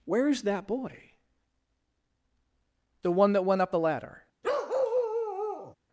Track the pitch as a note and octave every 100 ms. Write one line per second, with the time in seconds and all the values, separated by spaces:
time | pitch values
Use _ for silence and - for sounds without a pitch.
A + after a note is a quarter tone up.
0 | - G#3 C#4+ C4 G3+ G3+ G3 B3 C4 -
1 | - _ _ _ _ _ _ _ _ _
2 | _ _ _ _ _ _ _ _ _ _
3 | F3+ F3 G3+ G3+ F#3+ F#3+ F#3 F3 D#3+ C#3
4 | B2+ - _ _ A4+ C#5+ - C5 B4 B4
5 | A4+ A4+ A4 F#4+ G#4+ F#4+ G4 - _